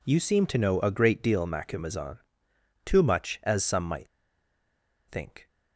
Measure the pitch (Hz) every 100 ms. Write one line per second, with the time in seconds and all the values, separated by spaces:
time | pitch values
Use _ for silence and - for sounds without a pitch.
0 | - 156 - 208 196 123 101 92 101 101
1 | 113 107 113 101 85 78 - 90 80 98
2 | 71 - _ _ _ _ _ _ - 190
3 | 147 87 - - - 104 - 95 85 76
4 | - _ _ _ _ _ _ _ _ _
5 | _ - - - _ _ _